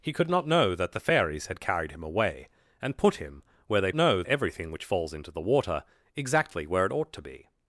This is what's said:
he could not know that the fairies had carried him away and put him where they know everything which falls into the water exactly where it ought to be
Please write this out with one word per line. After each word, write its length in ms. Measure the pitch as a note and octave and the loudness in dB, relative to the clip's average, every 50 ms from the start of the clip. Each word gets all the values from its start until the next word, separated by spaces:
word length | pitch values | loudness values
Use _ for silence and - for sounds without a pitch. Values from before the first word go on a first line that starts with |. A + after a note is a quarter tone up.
he 120 | _ D#3+ C#3+ | _ -6 -2
could 160 | - E3+ E3 | -2 0 2
not 180 | F3+ F3+ D3 | 2 0 2
know 280 | D3+ D#3+ F3 C3 F#2+ F2 | 4 4 4 4 4 2
that 180 | E2+ F2+ - - | 0 -2 -2 -2
the 60 | A2 | -4
fairies 480 | - - E3 C#3 F#2+ D#2+ D2+ D2+ - | 0 2 4 4 4 2 -2 -6 -6
had 120 | - - - | -8 -10 -4
carried 320 | - - F#2 E2+ D#2+ D#2 | -2 0 0 0 -2 -4
him 120 | D#2 D#2+ D#2+ | -8 -10 -10
away 440 | D#2 D#2+ G#2+ A2 F#2+ C#2+ C2 C2 _ _ _ _ _ _ _ | -4 0 2 0 0 0 -6 -16 _ _ _ _ _ _ _
and 160 | - C3 C#3 | -6 -6 -2
put 180 | - - G3+ - | 2 2 2 2
him 280 | - D#2+ C#2+ C#2 C#2 _ _ _ _ _ | 2 -10 -12 -12 -16 _ _ _ _ _
where 140 | _ G#2+ G2+ | _ 2 4
they 100 | F#2+ F#2+ F#2 | 4 2 2
know 280 | D#3 E3+ E3 G#2+ F#2 F2 | 2 4 4 4 2 2
everything 460 | F2 C3+ D3 B2 E2+ - - E2+ E2 | 0 0 0 0 -4 -4 -6 -10 -8
which 140 | D#2+ D#2 - | -8 -10 -4
falls 280 | - G2+ F2+ E2 D2+ | -2 -2 -2 -2 -4
into 180 | D#2 D#2 D2 - | -6 -10 -12 -10
the 100 | - - | -10 -6
water 420 | D#2+ G2 C3+ C#3+ - F#2 D#2+ D2 - _ _ _ _ _ _ | 0 2 2 2 2 0 -4 -6 -6 _ _ _ _ _ _
exactly 520 | D3 C#3 B2+ D3 D#3 D#3 - - E2+ D2+ | -8 -4 0 0 0 0 0 -6 -8 -4
where 200 | D2+ F2 F#2 F#2+ | -2 0 2 2
it 60 | G2 | 2
ought 200 | B2+ D3 D#3 _ | 0 -4 -4 _
to 80 | - - | -10 -16
be 280 | C#2+ - C2 - - _ _ _ _ | -16 -16 -18 -18 -20 _ _ _ _